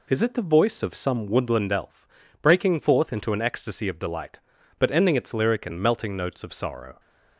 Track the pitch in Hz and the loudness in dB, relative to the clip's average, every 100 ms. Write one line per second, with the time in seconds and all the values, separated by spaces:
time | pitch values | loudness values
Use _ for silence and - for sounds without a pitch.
0 | _ 135 240 254 180 156 214 - 92 - | _ 0 0 -2 4 4 4 0 -6 -2
1 | 139 123 104 117 120 113 101 98 - _ | -2 -2 0 0 2 -2 0 -2 -4 _
2 | _ _ _ _ 151 180 190 165 - 131 | _ _ _ _ 2 4 2 0 2 2
3 | - 107 - 104 117 - - - 101 82 | 2 -4 -2 -2 -2 -4 -8 -6 -6 -4
4 | 90 82 73 - _ _ _ _ 127 147 | -6 -6 -10 -18 _ _ _ _ 0 4
5 | 190 135 - 110 110 113 87 85 107 120 | 4 2 -2 0 0 0 -4 -2 -2 0
6 | 107 95 90 - 90 - 87 64 64 - | -4 -4 -6 -6 -12 -8 -8 -8 -16 -20
7 | _ _ _ | _ _ _